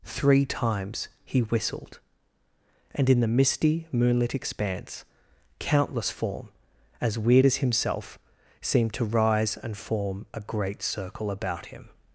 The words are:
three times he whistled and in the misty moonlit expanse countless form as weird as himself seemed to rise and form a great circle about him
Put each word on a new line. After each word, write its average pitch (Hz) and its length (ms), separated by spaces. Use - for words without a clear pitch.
three 139 420
times 107 640
he - 180
whistled - 580
and 131 160
in 123 100
the 117 80
misty 151 640
moonlit 120 440
expanse - 720
countless 143 500
form 104 400
as 113 180
weird 123 260
as 131 140
himself - 640
seemed 113 320
to 120 100
rise 110 540
and 110 180
form 101 580
a 110 60
great 104 420
circle 101 500
about 92 360
him - 240